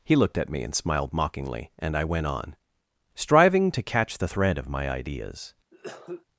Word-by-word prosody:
He 160 - +4
looked 140 - +3
at - - -2
me - - -5
and - - -9
smiled 70 -4 0
mockingly, 70 0 -5
and 80 0 -5
I 75 +1 0
went 80 -2 -2
on, 70 -4 -6 0.6
striving 185 +5 +6
to 125 -7 -4
catch 115 -2 -1
the 95 - -2
thread 95 0 0
of 70 -1 -8
my 70 0 -4
ideas. 65 +1 -8
80 Hz, 180 wpm, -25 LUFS, -, 0.6 s, striving